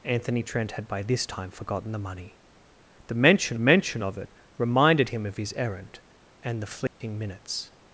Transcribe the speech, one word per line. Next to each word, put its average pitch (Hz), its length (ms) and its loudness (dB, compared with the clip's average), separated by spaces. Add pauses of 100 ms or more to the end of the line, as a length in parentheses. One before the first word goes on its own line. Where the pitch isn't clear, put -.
Anthony 120 400 -2
Trent 110 300 -4
had 110 140 -8
by 101 160 -6
this 120 220 -2
time 92 260 -10
forgotten 101 400 -6
the 110 80 -6
money. 92 400 -12 (680)
The 113 80 -4
mention 127 440 6
mention 123 460 4
of 98 160 -4
it - 120 -12 (280)
reminded 131 520 4
him 107 160 -6
of 98 100 -6
his 107 180 -6
errand 98 460 -6 (420)
and 117 180 -4
the 101 60 -8
fleeting - 520 -6
minutes. - 520 -10 (240)